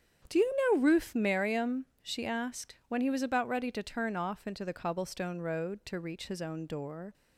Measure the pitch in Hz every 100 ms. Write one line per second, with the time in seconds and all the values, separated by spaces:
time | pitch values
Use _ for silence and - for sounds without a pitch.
0 | _ _ - 339 480 539 523 359 277 330
1 | - 233 202 190 202 226 240 254 262 _
2 | - - 233 233 247 - - - _ 240
3 | 262 269 262 254 240 247 247 214 196 -
4 | 226 190 175 208 214 196 185 175 175 170
5 | 180 - 180 175 165 160 170 202 - 180
6 | 170 165 - 180 160 160 160 151 143 156
7 | 190 - _